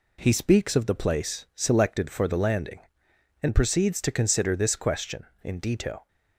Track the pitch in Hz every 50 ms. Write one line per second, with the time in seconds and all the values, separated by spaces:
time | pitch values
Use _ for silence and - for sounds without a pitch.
0 | _ _ _ - - 123 113 - - - 180 208 - - - 135 113 113 95 -
1 | - 92 82 76 76 - - - - _ _ - - - 120 113 107 - _ -
2 | 90 - - - 101 85 82 87 98 110 110 98 78 - - - _ _ _ _
3 | _ _ _ _ _ _ _ _ - 151 110 139 127 - - 175 190 202 175 -
4 | - - - - 113 107 - - 95 95 92 90 104 113 - - - 104 82 -
5 | - - - 55 - _ _ _ _ - 92 87 - 113 120 113 - - - -
6 | _ _ _ _ _ _ _